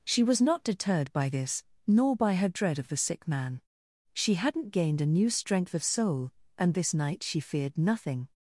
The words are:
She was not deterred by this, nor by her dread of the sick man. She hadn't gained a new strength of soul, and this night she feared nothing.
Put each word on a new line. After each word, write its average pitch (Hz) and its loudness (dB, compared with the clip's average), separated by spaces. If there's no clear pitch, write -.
She - 0
was 240 4
not 311 4
deterred 185 0
by 139 0
this, 135 -4
nor 247 4
by 214 2
her 190 2
dread 175 -2
of 131 -8
the 147 -4
sick - -4
man. 131 -4
She - 0
hadn't 240 -2
gained 156 0
a 147 0
new 175 4
strength 190 -2
of 160 -2
soul, 147 -2
and 175 2
this 170 -2
night 147 -4
she - -4
feared 143 -4
nothing. 160 -2